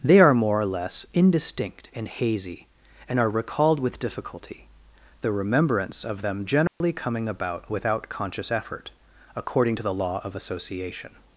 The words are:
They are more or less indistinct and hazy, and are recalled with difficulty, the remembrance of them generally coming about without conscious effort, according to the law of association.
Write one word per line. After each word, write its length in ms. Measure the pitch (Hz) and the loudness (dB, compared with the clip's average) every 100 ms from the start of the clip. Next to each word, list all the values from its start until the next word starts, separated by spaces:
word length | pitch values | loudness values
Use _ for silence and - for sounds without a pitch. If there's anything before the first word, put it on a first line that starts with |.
They 160 | 127 196 | 8 8
are 140 | 165 | 10
more 260 | 123 107 104 | 8 4 2
or 60 | |
less 400 | 104 92 90 - - | 0 -2 -6 -8 -2
indistinct 760 | 175 185 165 - - 104 - - | 4 4 4 0 -4 -6 -8 -14
and 140 | 120 110 | -10 -10
hazy, 600 | - 120 107 92 85 - _ _ - - | -2 -2 -2 -4 -12 -18 _ _ -20 -4
and 120 | 127 | 0
are 100 | 110 | 2
recalled 500 | 110 - - 156 151 | 0 -2 2 2 4
with 200 | 127 - | 0 -4
difficulty, 680 | 120 - - - - - - - - - - - | -6 -6 -12 -14 -16 -18 -20 -20 -20 -20 -20 -6
the 100 | 113 | -2
remembrance 720 | 101 98 127 160 110 95 - | 0 2 2 2 0 -2 -6
of 200 | 117 98 | -8 -4
them 240 | 101 98 101 | -4 -4 0
generally 480 | 143 165 _ 170 | 2 2 _ -4
coming 340 | 170 127 117 113 | -2 -4 -4 -4
about 420 | 98 90 87 - | -4 -4 -6 -4
without 380 | 104 113 110 - | -4 0 -2 -4
conscious 420 | - 98 - - | -6 -6 -4 -4
effort, 420 | 113 - - - _ _ - - - | -4 -4 -14 -14 _ _ -20 -14 -10
according 400 | - 131 120 | -2 0 2
to 80 | 113 | 0
the 120 | 107 | -2
law 260 | 95 90 92 | -2 -2 -4
of 140 | 101 98 | -6 -8
association. 840 | - 90 - 92 92 - - - - | -8 -8 -6 -8 -8 -10 -16 -20 -20